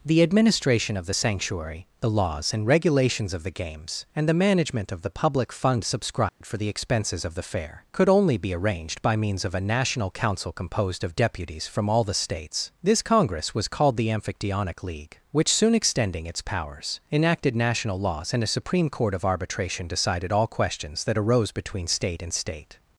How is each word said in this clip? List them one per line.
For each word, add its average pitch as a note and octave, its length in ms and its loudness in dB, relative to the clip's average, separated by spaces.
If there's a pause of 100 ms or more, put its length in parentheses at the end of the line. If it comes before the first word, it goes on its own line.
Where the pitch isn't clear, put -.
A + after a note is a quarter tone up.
The D#3+ 200 6
administration E3 720 4
of F2+ 80 -6
the F#2+ 80 -4
sanctuary, F#2 720 -2 (140)
the A#2+ 100 2
laws F2 440 0
and G#2+ 120 -2
regulations C3 680 4
of D#2+ 100 -6
the F#2 80 -4
games, D#2+ 540 -10 (100)
and D3+ 140 2
the E3 100 2
management E3+ 540 2
of E2+ 80 -8
the - 80 -4
public C#3 420 0
fund C3 320 0
subscribed - 600 -4
for - 100 -6
the G#2 140 -2
expenses G2 560 -2
of E2 80 -6
the F2 80 -6
fair, - 500 -8
could F#3+ 160 4
only F#3+ 300 6
be F2+ 160 -2
arranged E2+ 480 -2
by A2+ 160 2
means G2+ 260 0
of F#2 100 -2
a F#2+ 60 0
national A2 500 0
council F#2+ 440 -2
composed F#2 500 -4
of F2 120 -6
deputies D#2+ 520 -2
from G#2 220 -2
all A2+ 160 2
the G2+ 80 -4
states. - 580 -6 (100)
This G#3+ 200 2
congress B2+ 520 2
was G#2 140 -2
called C3+ 300 2
the A2+ 100 2
Amphictyonic G2+ 760 -2
League, D#2 360 -10 (120)
which, D3+ 200 2
soon A3+ 240 4
extending F2+ 520 0
its - 140 -8
powers, D2+ 600 -6 (100)
enacted D#3 420 2
national A2+ 460 0
laws, F2 340 -2
and A#2+ 80 0
a A2 160 0
supreme F3 300 0
court G#2+ 260 0
of F#2+ 120 -2
arbitration F2+ 600 -2
decided F2 460 -2
all G#2+ 160 4
questions - 560 -4
that A2 140 0
arose G#2+ 340 2
between F#2 360 -6
state F2+ 340 -2
and E2+ 100 -8
state. - 480 -8 (200)